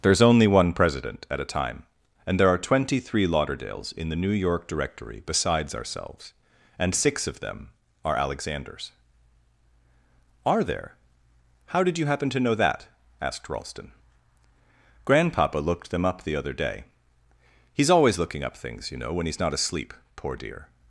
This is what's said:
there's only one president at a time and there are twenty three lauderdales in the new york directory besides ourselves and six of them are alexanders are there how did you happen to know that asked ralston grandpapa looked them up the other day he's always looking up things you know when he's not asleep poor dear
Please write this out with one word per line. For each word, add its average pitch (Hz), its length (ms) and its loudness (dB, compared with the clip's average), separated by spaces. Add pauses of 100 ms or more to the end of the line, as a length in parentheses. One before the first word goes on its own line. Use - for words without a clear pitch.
there's 95 200 6
only 117 260 8
one 92 260 6
president 67 560 0
at 69 100 -4
a 69 120 -8
time 64 320 -4 (420)
and 92 140 0
there 95 100 8
are 90 80 4
twenty 131 420 0
three 104 280 0
lauderdales 67 680 -2
in 80 160 -6
the 78 60 -2
new 92 160 0
york 90 360 0
directory 65 600 -8
besides 80 480 -2
ourselves - 580 -12 (460)
and 90 160 0
six - 320 0
of - 120 -8
them - 300 -10 (340)
are 76 140 0
alexanders 69 760 -6 (1500)
are 190 200 2
there 50 340 -6 (680)
how 185 160 0
did 175 160 0
you 151 80 0
happen 143 240 0
to 131 80 -2
know 120 160 2
that 101 320 2 (340)
asked - 260 -6
ralston - 440 -10 (1120)
grandpapa 135 540 2
looked 85 320 -2
them 90 140 0
up 92 180 -2
the 76 120 -4
other 69 180 -4
day 62 320 -6 (840)
he's 143 200 2
always 143 260 6
looking 82 260 -4
up 62 140 -8
things - 340 -12
you 65 60 -10
know 62 160 -6
when 85 140 -2
he's 80 120 -6
not 82 140 0
asleep - 400 -4 (220)
poor 67 200 -6
dear 52 340 -14 (200)